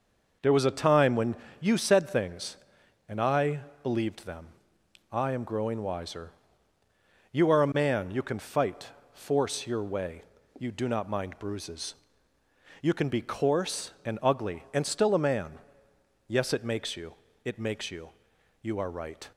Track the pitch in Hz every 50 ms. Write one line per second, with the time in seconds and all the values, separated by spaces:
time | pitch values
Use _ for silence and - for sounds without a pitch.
0 | _ _ _ _ _ _ _ _ - 139 139 139 127 135 135 - - 156 151 151
1 | 143 131 120 117 113 117 110 - - - - - 151 196 226 185 - - 196 196
2 | 160 139 - 123 98 90 87 85 - - - - _ _ _ _ _ _ _ _
3 | _ - 107 107 113 127 139 147 143 147 147 143 135 - - - - 131 120 113
4 | 113 110 - - - 92 82 82 82 82 80 _ _ _ _ _ _ _ _ -
5 | _ _ 113 113 131 135 131 123 117 - 113 107 107 113 113 113 104 98 90 85
6 | 85 82 - 87 82 82 _ _ _ _ _ _ _ _ _ _ _ _ _ _
7 | _ _ _ _ _ _ - 139 175 160 156 151 147 143 139 147 147 143 127 107
8 | 92 90 101 127 135 - 127 101 - - - 147 135 101 87 - - - - -
9 | _ _ _ - - - 143 143 131 - - - - 117 120 113 104 101 98 98
10 | 92 85 82 87 - _ _ _ _ _ _ - 127 120 107 98 123 123 117 110
11 | 98 98 104 101 95 92 - - 107 101 101 101 - - 82 80 - - - _
12 | _ _ _ _ _ _ _ _ _ _ _ _ _ - - - - 156 165 -
13 | 160 135 120 117 - - - - 147 139 143 170 185 - - - - - - -
14 | _ 117 110 - - 131 139 127 113 98 87 82 - - - 139 147 - - -
15 | 220 208 202 175 151 143 135 110 87 76 76 - - - _ _ _ _ _ _
16 | _ _ _ _ _ - 110 127 127 - - 120 113 117 113 110 - - - 87
17 | 82 82 - _ _ _ _ _ _ 123 - - 113 110 107 - - - 92 82
18 | 80 80 _ _ _ _ _ _ _ _ _ _ - 110 110 98 98 90 85 87
19 | 82 80 80 _ - - _